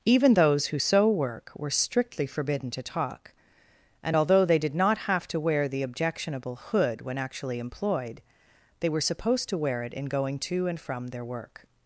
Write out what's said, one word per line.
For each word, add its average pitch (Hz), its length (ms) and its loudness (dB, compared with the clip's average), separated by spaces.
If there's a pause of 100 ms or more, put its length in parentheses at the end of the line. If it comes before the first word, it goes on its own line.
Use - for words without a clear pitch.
Even 247 280 6
those 151 340 6
who 147 120 -2
so 202 320 4
work 135 460 -2
were 143 140 -6
strictly - 560 -2
forbidden 135 460 -4
to 131 100 -8
talk, - 520 -6 (680)
and 160 140 -2
although 170 320 6
they 165 140 4
did 143 160 -2
not 190 240 2
have 185 280 -2
to 165 120 -4
wear 151 280 2
the 135 160 -2
objectionable 131 720 -4
hood 127 460 0
when 127 160 -6
actually 131 420 -6
employed, 123 640 -4 (600)
they 170 80 0
were 156 120 0
supposed 233 480 -2
to 190 80 -2
wear 131 260 -2
it 120 100 -8
in 135 120 -6
going 139 320 -2
to 180 300 -4
and 165 120 -4
from 123 300 -8
their 123 160 -8
work. 120 420 -12 (180)